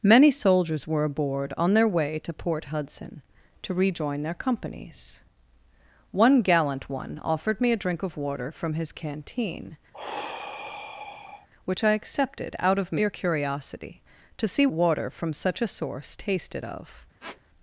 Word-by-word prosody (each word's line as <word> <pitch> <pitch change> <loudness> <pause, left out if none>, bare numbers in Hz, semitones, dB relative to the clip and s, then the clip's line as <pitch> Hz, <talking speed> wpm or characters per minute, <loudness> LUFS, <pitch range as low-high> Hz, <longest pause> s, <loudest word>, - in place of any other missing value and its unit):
Many 245 +9 +10
soldiers 185 - +4
were 155 -1 +1
aboard 140 -2 -2
on 175 +5 +3
their 225 +1 +6
way 155 -6 0
to 170 - -6
Port 160 0 -3
Hudson, 150 0 -7 0.4
to - - -5
rejoin 170 -6 0
their 160 +2 -3
companies. 245 +5 -5 0.9
One 245 +6 +6
gallant 160 -9 +2
one 135 +2 -7
offered 160 +9 -1
me 245 -1 +4
a 230 - +3
drink 180 -4 -3
of 180 -5 -5
water 140 -2 -4
from 160 0 -4
his 160 -1 -1
canteen, 155 - -6 1.9
which 185 +4 -1
I 215 - +6
accepted 270 +5 -2
out 190 +2 +3
of 195 0 -3
mere 210 -1 +1
curiosity 145 -7 -3 0.4
to 220 - +1
see 280 +8 +5
water 165 -1 +1
from 165 -2 -4
such 180 +7 0
a 235 - +2
source 145 -7 -2
tasted 190 -5 -3
of. - - -12
170 Hz, 145 wpm, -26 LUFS, 150-205 Hz, 1.9 s, Many